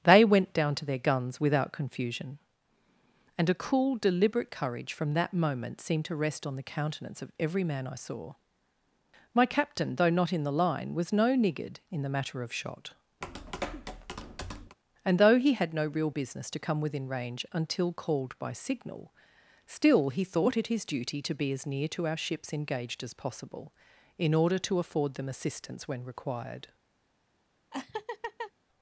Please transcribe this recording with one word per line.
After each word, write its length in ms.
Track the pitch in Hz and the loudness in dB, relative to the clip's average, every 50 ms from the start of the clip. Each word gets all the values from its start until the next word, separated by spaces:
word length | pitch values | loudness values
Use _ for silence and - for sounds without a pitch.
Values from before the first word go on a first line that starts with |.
| _ | _
They 220 | 170 180 208 233 | 10 10 10 10
went 280 | 202 208 196 185 - _ | 10 8 6 4 4 _
down 220 | 165 151 147 143 | 2 2 2 0
to 100 | - 151 | -2 -2
their 120 | 139 135 | -2 -2
guns 420 | 123 - 151 135 131 123 127 123 - | 2 4 4 4 4 2 -2 -2 2
without 340 | 151 143 147 139 127 - - | 2 4 4 4 2 0 -2
confusion; 680 | - 143 127 - - 127 120 120 - - 127 139 147 _ _ _ _ _ _ _ _ _ _ _ _ _ _ _ _ _ _ _ | -6 -6 -6 -4 -4 -4 -4 -4 -6 -8 -10 -12 -14 _ _ _ _ _ _ _ _ _ _ _ _ _ _ _ _ _ _ _
and 100 | - 170 151 | 0 2 2
a 40 | 180 | 2
cool, 420 | - - - 269 262 262 269 269 | 0 0 2 2 4 4 2 0
deliberate 520 | 220 - 196 180 180 196 220 - 240 - _ | 2 2 2 4 6 4 4 2 0 -4 _
courage 440 | - - 151 127 120 123 131 - - | -6 -4 -4 -4 -4 -6 -8 -10 -6
from 180 | - 160 147 | -4 -2 0
that 200 | 147 165 175 - | 2 2 0 0
moment 480 | - 175 165 151 135 123 117 117 - - | 0 2 2 2 0 -2 -4 -6 -8 -10
seemed 260 | - - 165 156 156 | -2 -2 0 0 0
to 100 | - 175 | -4 -4
rest 320 | 147 151 156 151 - - | -2 -2 -2 -2 -4 -8
on 80 | 147 135 | -6 -8
the 80 | 131 135 | -8 -10
countenance 580 | - - 156 147 156 151 - - - - - | -6 -4 -2 -2 -2 -4 -6 -10 -12 -10 -10
of 100 | 135 131 _ - | -12 -12 _ -4
every 240 | 165 156 170 196 185 | -4 -2 0 0 0
man 220 | 165 143 135 131 | 0 -2 -2 -4
I 80 | 127 120 | -6 -8
saw. 400 | 113 - - 135 113 80 78 - _ _ _ _ _ _ _ _ _ _ _ _ _ _ _ _ - _ _ _ | -10 -10 -10 -10 -10 -10 -12 -14 _ _ _ _ _ _ _ _ _ _ _ _ _ _ _ _ -20 _ _ _
My 100 | 233 254 | 4 4
captain, 520 | 247 - 285 294 - _ - 156 135 127 | 4 4 0 -2 0 _ -2 -2 -2 2
though 120 | 131 175 170 | 4 4 6
not 240 | 170 180 180 160 185 | 6 4 2 2 0
in 80 | 160 | -2
the 100 | 147 143 | 0 0
line, 440 | 139 151 180 175 139 127 123 139 143 | 2 2 2 2 2 0 -4 -4 -2
was 180 | 156 175 - 208 | -4 -2 0 2
no 220 | 208 220 247 269 | 2 4 4 4
niggard 460 | 262 220 185 131 - - - 131 - _ _ | 4 2 2 0 -2 -8 -10 -10 -16 _ _
in 100 | 190 147 | -4 -4
the 80 | 139 139 | -2 0
matter 320 | 139 139 131 - - 131 | -2 -2 -2 -4 -6 -8
of 100 | 123 117 | -8 -6
shot, 440 | - - - - - - _ - - _ _ _ _ _ - - - - - - - - - - - 269 - - - - - - - - - - - - - - - - - - - _ _ _ _ _ _ | -6 -8 -8 -8 -10 -10 _ -20 -20 _ _ _ _ _ -12 -12 -12 -14 -12 -12 -8 -8 -6 -8 -8 -12 -12 -14 -14 -14 -16 -14 -14 -14 -14 -14 -12 -12 -12 -12 -12 -14 -16 -20 -20 _ _ _ _ _ _
and 120 | 190 180 175 | 0 6 8
though 200 | 208 214 240 254 | 8 8 8 8
he 160 | 247 294 254 | 6 4 4
had 180 | - 180 160 | 2 0 -2
no 140 | 160 156 151 | 0 -2 -2
real 240 | 156 143 156 156 | -2 0 0 -2
business 420 | 156 - 151 135 - - - 135 - | 0 0 -2 -4 -4 -6 -10 -10 -8
to 100 | - 156 | -8 -6
come 220 | - - 156 151 | -2 -2 -2 0
within 260 | 151 151 147 143 135 | -2 -2 -4 -4 -6
range 380 | 127 131 127 120 120 123 123 - - | -4 -6 -6 -4 -6 -8 -10 -10 -4
until 400 | - 165 160 - - - 180 175 | -2 -2 -2 -2 -2 -2 -2 -2
called 440 | 175 - - - 156 139 131 127 - _ | -2 -6 -2 0 0 0 -2 -4 -8 _
by 140 | 135 123 117 | -8 -8 -8
signal, 580 | - - - 269 - - - - - - - _ _ _ _ _ _ _ _ _ _ _ | -8 -6 -6 -6 -6 -6 -14 -14 -14 -16 -18 _ _ _ _ _ _ _ _ _ _ _
still 420 | - - - - 302 285 180 139 139 | -20 -6 4 6 6 6 6 4 2
he 140 | 123 156 185 | 0 -2 -4
thought 340 | - - 170 165 254 - | 0 0 2 2 4 2
it 80 | 226 220 | 0 -2
his 180 | - 233 208 - | 0 -4 -4 -2
duty 380 | - 151 120 123 - - 143 | -4 -4 -4 -4 -4 -6 -6
to 120 | 139 - 156 | -4 -4 -2
be 180 | 127 147 135 | -2 -2 -2
as 120 | 135 131 - | -2 -4 -4
near 240 | 147 139 139 147 160 | -6 -4 -2 -4 -4
to 180 | - - 170 | -4 -4 -2
our 100 | 156 160 | -2 -2
ships 340 | 160 - - 165 - - - | -4 -4 -6 -6 -6 -6 -8
engaged 520 | - 147 151 - 147 123 120 120 - - - | -6 -6 -4 -4 -4 -4 -4 -8 -8 -10 -10
as 100 | 117 - | -12 -12
possible, 580 | - - 123 - - - - - - - - _ _ _ _ _ _ _ _ _ | -8 -8 -8 -8 -8 -14 -12 -12 -14 -14 -16 _ _ _ _ _ _ _ _ _
in 160 | - 175 156 156 | 0 2 4 4
order 240 | 160 165 170 185 | 4 4 4 2
to 220 | 185 - - 196 180 | 0 -2 -2 -2 -2
afford 340 | 170 - - 160 143 143 127 | -2 -2 -2 -2 -2 -2 -4
them 140 | - 139 | -6 -8
assistance 600 | 135 127 - - 156 - - - - - - - | -8 -8 -6 -6 -6 -6 -6 -12 -12 -12 -12 -8
when 160 | - 135 123 123 | -8 -8 -8 -8
required. 680 | 127 120 - - 143 123 120 120 123 117 127 - - _ _ _ _ _ _ _ _ _ _ _ _ _ _ _ _ _ _ _ _ - 269 - - - 427 415 - 440 _ - 440 _ _ 466 403 _ _ _ _ _ _ | -12 -14 -10 -8 -6 -6 -6 -8 -10 -12 -14 -16 -20 _ _ _ _ _ _ _ _ _ _ _ _ _ _ _ _ _ _ _ _ -10 -10 -10 -8 -12 -10 -10 -10 -12 _ -12 -12 _ _ -12 -12 _ _ _ _ _ _